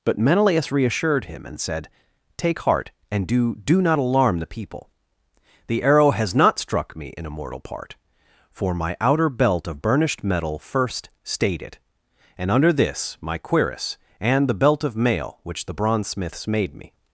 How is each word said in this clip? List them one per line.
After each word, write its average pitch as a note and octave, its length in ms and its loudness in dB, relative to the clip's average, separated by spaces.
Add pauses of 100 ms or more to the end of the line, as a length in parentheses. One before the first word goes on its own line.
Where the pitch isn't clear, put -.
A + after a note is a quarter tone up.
But - 140 0
Menelaus E3 540 2
reassured C#3 540 0
him - 200 -12
and B1+ 140 -12
said, D#2+ 300 -6 (480)
"Take E3+ 220 -2
heart, - 320 0 (200)
and G2+ 160 0
do A#2+ 280 0
do E3 260 2
not E3 180 2
alarm B2+ 400 2
the D#2+ 140 -6
people; - 360 -12 (800)
the A#2 160 -2
arrow D3 260 6
has G#2 240 0
not D#3+ 240 4
struck - 380 -4
me D2 200 -10
in D#2+ 120 -8
a D2+ 80 -8
mortal C2+ 240 -8
part, - 380 -12 (540)
for F#2+ 240 -2
my E2+ 280 -2
outer D#3 260 2
belt A2+ 400 0
of D2 140 -8
burnished D3 420 0
metal E2 340 0
first - 520 -4 (120)
stayed F#2+ 400 -4
it, - 180 -16 (580)
and F2+ 120 -2
under C#3+ 220 4
this G#2+ 480 -2
my E2 180 -6
cuirass - 600 -2 (240)
and C3+ 260 2
the G2+ 120 -2
belt D3 240 2
of A#2 120 -4
mail A2 480 -2
which - 220 -8
the E2+ 80 -8
bronze G#2+ 340 0
smiths - 400 -6
made G#2+ 260 -2
me." G1+ 200 -18 (200)